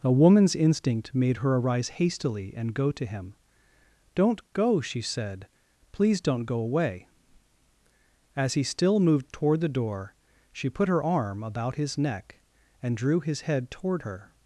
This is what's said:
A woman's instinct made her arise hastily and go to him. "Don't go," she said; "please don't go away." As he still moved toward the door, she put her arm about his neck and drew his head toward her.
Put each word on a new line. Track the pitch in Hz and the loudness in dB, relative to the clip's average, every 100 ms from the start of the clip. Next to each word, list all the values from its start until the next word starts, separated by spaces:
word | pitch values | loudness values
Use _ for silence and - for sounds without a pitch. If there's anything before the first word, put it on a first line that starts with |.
A | 131 | 4
woman's | 127 165 208 190 | 8 8 8 6
instinct | - 160 156 139 113 - | 4 2 2 0 -2 -2
made | 131 127 123 | -2 0 0
her | 135 | 0
arise | 127 123 123 120 | 0 0 -2 -4
hastily | - 175 - 143 104 98 | -2 -2 0 -4 -4 -10
and | 113 113 | -6 -6
go | 110 139 | -2 -4
to | - | -2
him. | 117 104 95 - _ _ _ _ _ _ _ | -8 -8 -12 -18 _ _ _ _ _ _ _
"Don't | - 208 214 _ | 0 2 0 _
go," | - 226 196 | -2 2 2
she | - 123 | -2 -8
said; | - - 104 95 - _ _ _ _ | -6 -6 -6 -10 -16 _ _ _ _
"please | - 208 196 | 0 2 2
don't | - 123 | 0 -2
go | 117 120 | -2 -4
away." | 113 147 151 90 - _ _ _ _ _ _ _ _ _ _ _ _ | -2 -2 -2 -6 -16 _ _ _ _ _ _ _ _ _ _ _ _
As | - 135 | -4 -2
he | 151 | 0
still | 131 - 180 208 | -2 0 2 4
moved | 175 147 - | 4 4 0
toward | - 147 160 | -2 0 2
the | 165 | 0
door, | 131 113 98 95 _ _ _ _ | -2 -4 -6 -10 _ _ _ _
she | - 135 | -8 -8
put | - 165 | -2 0
her | 175 | 2
arm | 147 175 104 98 | 2 0 -2 -6
about | 110 107 120 | -8 -6 -4
his | 127 147 - | -4 -4 -2
neck | 143 101 - - _ _ _ _ | -2 -4 -12 -20 _ _ _ _
and | 123 | -4
drew | 117 127 170 | -2 0 0
his | 160 147 | 0 -6
head | - 139 123 | -2 -2 -4
toward | - 185 180 | -8 -4 -4
her. | 117 95 - _ | -6 -10 -14 _